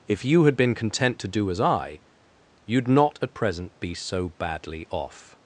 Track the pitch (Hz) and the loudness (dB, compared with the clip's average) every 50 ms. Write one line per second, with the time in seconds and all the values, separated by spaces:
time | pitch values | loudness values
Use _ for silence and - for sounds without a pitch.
0 | _ - 104 - - 127 156 175 156 147 135 120 127 123 113 - 117 107 - - | _ -2 -4 -2 2 2 4 6 6 6 4 4 2 2 2 0 -4 -4 0 0
1 | 135 127 - - - 98 - 110 104 95 87 95 127 175 147 92 67 71 76 - | 0 0 0 -2 -8 -4 -2 -2 -2 0 0 0 0 0 0 0 -2 -8 -14 -18
2 | _ _ _ _ _ _ _ _ _ _ _ _ _ - 113 131 120 120 131 143 | _ _ _ _ _ _ _ _ _ _ _ _ _ 0 0 0 2 4 6 6
3 | 147 147 - - - - _ - 120 104 85 85 90 90 _ _ - 87 87 - | 4 4 2 -4 -8 -8 _ -2 -2 -2 -2 -4 -8 -12 _ _ -8 -8 -8 -8
4 | - - 98 92 92 87 - _ 92 82 80 78 - 76 80 80 85 _ - 82 | -8 -4 -4 -4 -4 -4 -6 _ -6 -6 -6 -8 -10 -12 -12 -12 -10 _ -8 -8
5 | 69 67 - - - - - _ _ | -8 -8 -12 -20 -20 -20 -20 _ _